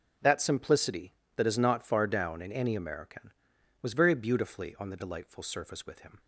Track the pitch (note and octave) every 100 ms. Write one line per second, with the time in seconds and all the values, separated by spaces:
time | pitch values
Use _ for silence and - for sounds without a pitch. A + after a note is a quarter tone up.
0 | _ _ C#3 C#3+ - C#3 - D3 - F2+
1 | F2+ _ _ - A2 A2 B2 A#2+ - A2
2 | G#2+ G2+ E2+ E2 F2+ B2 B2 G#2+ E2+ D2+
3 | D#2 - - _ _ _ _ _ B2 A#2+
4 | F3 C#3+ A2 A#2+ G#2+ - E2 D2+ G2 F#2+
5 | F#2+ E2+ F2 - - F2+ D#2+ - - D2+
6 | - -